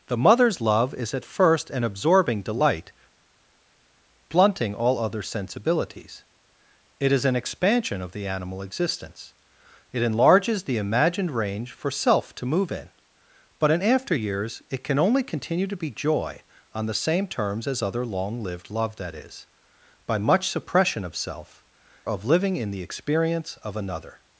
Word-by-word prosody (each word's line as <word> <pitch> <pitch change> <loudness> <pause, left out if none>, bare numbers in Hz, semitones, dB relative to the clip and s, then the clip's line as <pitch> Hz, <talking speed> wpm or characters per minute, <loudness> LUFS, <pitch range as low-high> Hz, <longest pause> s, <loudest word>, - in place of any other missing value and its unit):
The 125 - -2
mother's 220 - +6
love 115 +4 +2
is 120 -3 -5
at 135 - -4
first 165 -4 +3
an 130 -3 -3
absorbing 120 - +3
delight, - - 0 1.4
blunting 180 - +3
all 120 +4 +1
other 110 -2 -3
sensibilities; 95 -2 -4 0.8
it 135 0 +3
is 140 -1 +3
an 135 -2 +3
expansion 180 - 0
of 90 -1 -8
the 100 0 -6
animal 95 0 -6
existence; 160 - -5 0.6
it 120 -1 -1
enlarges 190 - +5
the 130 -7 -2
imagined 150 - +1
range 110 +1 -3
for 140 - -5
self 140 +2 +2
to 125 - -7
move 170 +7 0
in: - - -8 0.7
but 150 -1 +4
in 170 +3 +2
after 245 -2 +3
years 110 -5 -2
it 130 -1 -6
can 140 0 +1
only 245 - +4
continue 170 - -3
to 200 - -5
be 160 -4 -5
joy 155 +2 -2 0.3
on 110 0 -3
the 110 - -1
same 180 +5 +1
terms 105 - -4
as 135 -3 -2
other 120 +5 -2
long 105 +2 -4
lived 90 0 -8
love 110 0 -3
that 90 -4 -8
is, 75 - -14 0.6
by 110 - 0
much 190 - +3
suppression 180 - +1
of 85 - -11
self, - - -7 0.4
of 105 -2 -4
living 180 +6 +3
in 105 -5 -4
the 95 -2 -6
experience 165 - -2
of 105 0 -7
another. 90 -6 -7
125 Hz, 160 wpm, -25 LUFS, 105-170 Hz, 1.4 s, mother's